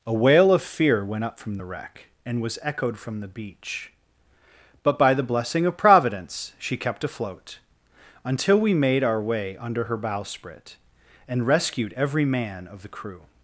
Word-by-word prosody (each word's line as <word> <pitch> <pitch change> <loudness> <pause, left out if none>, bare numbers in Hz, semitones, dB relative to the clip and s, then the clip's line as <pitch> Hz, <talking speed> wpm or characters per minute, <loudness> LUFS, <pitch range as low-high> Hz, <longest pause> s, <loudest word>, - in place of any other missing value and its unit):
A 115 - -3
wail 145 +12 +7
of 180 -3 +4
fear 145 -11 +1
went 110 +2 -5
up 115 - -7
from 105 -3 -9
the 95 -2 -10
wreck 90 0 -13 0.2
and 120 -1 -4
was 115 0 -5
echoed 130 -6 -4
from 110 0 -10
the 100 - -10
beach, 100 -1 -10 0.9
but 145 - +3
by 130 - +6
the 135 -1 -2
blessing 120 +8 -1
of 175 0 -2
Providence 120 - +4
she - - -5
kept - - -5
afloat - - -8 0.6
until 135 +11 +3
we 215 -1 +2
made 135 -4 +2
our 110 -3 +1
way 105 -3 -4
under 120 0 -5
her 115 0 -5
bowsprit 100 -2 -9 0.5
and 125 -1 -2
rescued 140 -7 +1
every 145 +3 0
man 110 -9 -4
of 100 +1 -18
the 105 - -16
crew. 90 -9 -14
120 Hz, 175 wpm, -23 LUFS, 105-140 Hz, 0.9 s, wail